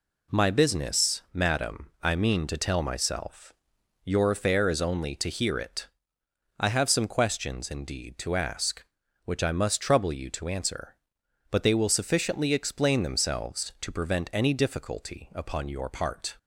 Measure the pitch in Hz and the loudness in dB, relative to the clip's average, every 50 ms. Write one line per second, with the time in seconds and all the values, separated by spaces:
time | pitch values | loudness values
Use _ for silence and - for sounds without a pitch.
0 | _ _ _ _ _ _ - 104 104 95 95 127 156 143 104 80 69 - - - | _ _ _ _ _ _ 2 4 4 4 6 4 4 4 2 -2 -4 -2 0 0
1 | - - - - _ _ - 85 90 85 78 71 62 57 52 - - - _ _ | 2 2 0 -4 _ _ -2 2 2 2 2 2 -2 -6 -8 -10 -16 -18 _ _
2 | - 85 85 87 104 113 110 90 78 76 - 73 - - 92 87 76 67 64 - | -2 0 0 2 2 2 2 2 0 -2 -4 -2 0 0 0 0 0 -2 -2 -2
3 | - - - - - - - - - - _ _ _ _ _ _ _ _ _ _ | -2 -2 -2 -4 -8 -12 -16 -18 -20 -20 _ _ _ _ _ _ _ _ _ _
4 | _ 92 95 101 101 101 104 - - 98 92 98 104 95 85 73 85 85 90 87 | _ 0 4 4 4 4 2 2 2 2 4 4 4 2 2 2 0 0 0 0
5 | 80 73 69 - - 85 - - 120 107 76 60 60 - _ - - _ _ _ | -2 -4 -4 -4 -6 -6 -2 0 0 0 0 -2 -6 -6 _ -12 -12 _ _ _
6 | _ _ _ _ _ _ _ _ _ _ _ - - 107 113 131 139 - - 127 | _ _ _ _ _ _ _ _ _ _ _ 0 0 2 2 2 2 2 2 2
7 | 113 104 - - 120 107 - - - 71 65 64 64 - 76 71 69 69 71 64 | 2 0 2 2 2 2 2 -4 -4 -6 -6 -6 -8 -8 -8 -8 -8 -8 -10 -10
8 | 60 62 58 - - 85 87 92 82 60 - - - - - - - _ _ _ | -10 -14 -14 -8 -4 -2 0 0 0 -2 -4 -4 -4 -4 -4 -6 -16 _ _ _
9 | _ _ _ _ _ - 90 - 87 82 82 85 104 104 - - - - 143 131 | _ _ _ _ _ -6 -2 0 0 0 2 2 0 0 0 -2 2 4 4 4
10 | 98 85 73 67 65 64 - - 80 82 95 95 - - - - - - _ _ | 4 0 -4 -4 -6 -8 -8 -8 -6 -6 -6 -4 -4 -6 -6 -6 -14 -16 _ _
11 | _ _ _ _ _ _ _ _ _ _ - 101 - 110 110 113 110 104 - - | _ _ _ _ _ _ _ _ _ _ -2 4 4 4 4 4 4 2 2 0
12 | 101 - 165 170 - - - - 151 143 143 139 - - - - 147 139 139 127 | 2 2 0 0 2 -2 -2 0 0 2 0 0 0 -6 -2 2 2 4 4 2
13 | 90 69 65 - - 85 69 60 55 60 - - - - - _ - - - 90 | 2 0 0 0 0 0 0 -2 -4 -6 -6 -6 -8 -8 -8 _ -10 -6 -4 -4
14 | 82 80 95 87 85 - - 104 117 143 143 127 139 131 - - - - 58 52 | -2 0 0 0 0 -2 0 0 2 2 2 2 0 0 0 -6 -6 -6 -8 -8
15 | _ - - - - - - 90 87 - - 78 73 71 69 67 65 67 - - | _ -12 -14 -14 -16 -10 -10 -10 -8 -4 -4 -4 -4 -4 -6 -6 -6 -8 -4 -4
16 | 87 71 57 - - - - _ _ | -4 -4 -4 -6 -10 -12 -12 _ _